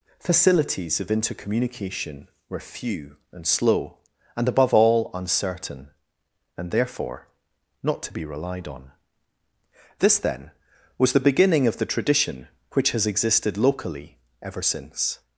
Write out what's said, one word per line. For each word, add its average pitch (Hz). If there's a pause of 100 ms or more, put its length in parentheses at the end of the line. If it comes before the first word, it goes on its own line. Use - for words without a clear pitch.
(180)
Facilities 160
of 92
intercommunication 104 (220)
were 90
few 78 (140)
and 82
slow; 101 (380)
and 120
above 123
all 113
uncertain 90 (680)
and 87
therefore 92 (540)
not 143
to -
be 85
relied 85
on. 67 (1080)
This 208
then 67 (460)
was 127
the 139
beginning 143
of 113
the 107
tradition 92 (260)
which -
has 110
existed 104
locally 90 (220)
ever 95
since. - (180)